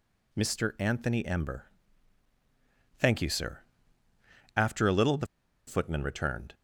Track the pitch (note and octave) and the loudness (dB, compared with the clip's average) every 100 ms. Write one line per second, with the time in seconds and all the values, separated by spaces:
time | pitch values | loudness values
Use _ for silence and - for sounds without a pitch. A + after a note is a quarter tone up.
0 | _ _ _ - G#2+ - A2 - G2+ A#2 | _ _ _ -2 -2 0 -4 0 -2 0
1 | B2 A#2 - F2+ D2 C2 - _ _ _ | 0 -2 0 -2 -2 -6 -12 _ _ _
2 | _ _ _ _ _ _ _ _ _ _ | _ _ _ _ _ _ _ _ _ _
3 | B2+ A2 D2 - A#1 - _ _ _ _ | 2 2 -2 -2 -6 -10 _ _ _ _
4 | _ _ _ - _ - A2 - G#2+ F#2 | _ _ _ -20 _ 0 0 2 4 6
5 | B2+ D3 - _ _ _ - G2+ - D#2 | 4 2 -4 _ _ _ -4 -4 -2 -2
6 | C#2 - D2+ A#1+ B1 - | -2 -2 -4 -4 -12 -18